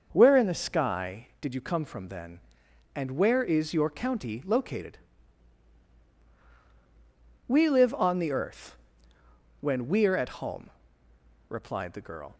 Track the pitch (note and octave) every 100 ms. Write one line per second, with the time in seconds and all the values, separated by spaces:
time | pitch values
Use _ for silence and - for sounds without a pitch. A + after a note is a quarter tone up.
0 | _ E3+ B3 C4+ G#3 E3 - E3+ B2+ F2+
1 | F#2 G2+ B2+ _ C#3+ B2+ - E3+ D3 A#2
2 | F#2 F#2 E2+ E2+ - _ _ _ _ C#3+
3 | C3+ C3+ G#3 B3+ A3+ D#3 D#3 D#3+ D3+ -
4 | B3+ C4 A#2+ A2 F3+ A#3 C4 A2+ E2 -
5 | _ _ - _ - _ _ - _ -
6 | _ _ - _ - - _ - _ -
7 | - _ - - - C#4 D#4+ C4+ B3 G#3
8 | F#3 F3+ E3 C3+ E2 - - - - _
9 | - - - - _ - C#3+ C3 B2 G#3
10 | G3+ F3+ B2+ - A#2+ F#2 - - - _
11 | - - - - _ A2+ - G2+ F2+ G2+
12 | - E2 C#2+